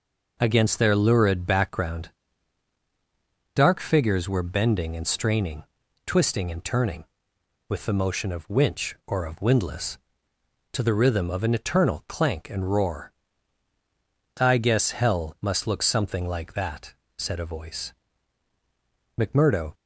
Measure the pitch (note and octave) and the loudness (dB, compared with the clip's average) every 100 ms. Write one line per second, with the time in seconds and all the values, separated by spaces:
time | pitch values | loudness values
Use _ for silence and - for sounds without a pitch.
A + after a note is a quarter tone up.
0 | _ _ _ _ A#2 A#2 A2 - A2 G#2 | _ _ _ _ 2 4 2 2 2 4
1 | G#2 A#2+ G#2 F#2+ F2 F#2+ G2 - E2+ E2 | 4 4 4 2 0 0 0 -2 -4 -6
2 | E2+ _ _ _ _ _ _ _ _ _ | -10 _ _ _ _ _ _ _ _ _
3 | _ _ _ _ _ - D3 F#3 - D#3 | _ _ _ _ _ 4 4 4 2 2
4 | A2+ F#2+ F2+ F#2+ F2+ G2 A2+ G2+ E2 E2 | 4 0 0 -2 -2 0 2 0 -2 -6
5 | E2 - A2 A2 F2+ D2+ - _ _ _ | -6 -2 0 0 -2 -6 -16 _ _ _
6 | - F#3 - A2+ E2+ E2+ - A#2+ A#2 E2 | 0 0 2 -2 -4 -6 -2 -2 -2 -4
7 | - _ _ _ _ _ _ - - G2+ | -14 _ _ _ _ _ _ -6 -2 0
8 | F#2+ - G2+ E2+ - G#2 C#3+ - - - | 0 -2 -4 -6 -2 0 0 0 -10 -10
9 | - F#2+ D#2+ E2 G#2+ C3 E2+ D#2+ - - | -6 -4 -4 -2 2 2 2 -6 -10 -12
10 | _ _ _ _ _ _ _ - A#2 G#2 | _ _ _ _ _ _ _ -2 0 4
11 | B2+ G#2+ F2 F2+ A2+ A#2 - F#3 D3+ D#2 | 2 2 -2 -2 0 -2 0 0 2 -2
12 | - - D3 E2 - G2+ F#2 G2+ F#2+ D2+ | -10 -2 -2 -2 -6 -4 0 2 0 -4
13 | - _ _ _ _ _ _ _ _ _ | -14 _ _ _ _ _ _ _ _ _
14 | _ _ _ - B2+ B2+ A#2 G#2+ - - | _ _ _ 0 2 4 2 2 0 0
15 | A#2+ F2+ D#2 - G#2 F#2 - G2 - A2+ | 0 2 -4 -4 -4 -2 -2 -2 0 0
16 | G#2 F2+ F2+ F2 D#2+ - F2+ D2 - _ | -2 -4 -4 -6 -6 -6 -6 -8 -16 _
17 | _ - - F2 E2+ D#2+ D#2+ - - _ | _ -10 -8 -6 -6 -8 -10 -12 -12 _
18 | _ _ _ _ _ _ _ _ _ _ | _ _ _ _ _ _ _ _ _ _
19 | _ - A2 C3+ D3+ F#2+ D#2 - | _ -4 0 4 4 2 -4 -12